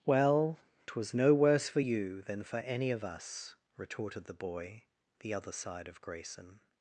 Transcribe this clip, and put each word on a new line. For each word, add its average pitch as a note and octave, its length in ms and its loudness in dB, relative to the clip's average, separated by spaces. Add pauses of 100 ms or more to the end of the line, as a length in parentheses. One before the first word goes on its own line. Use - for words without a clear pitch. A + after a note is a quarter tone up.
"Well, D3 520 4 (300)
'twas A2 260 -6
no C3 200 6
worse D3 360 6
for - 140 0
you G#2 420 -2
than G2+ 220 -6
for A#2 160 -6
any B2+ 320 -2
of A2+ 120 -2
us," - 520 -12 (220)
retorted G2+ 480 -8
the - 80 -14
boy F2+ 500 -8 (380)
the G#2+ 120 -6
other G2 180 -6
side F2 360 -10
of F2 140 -16
Grayson. F#2 580 -14 (220)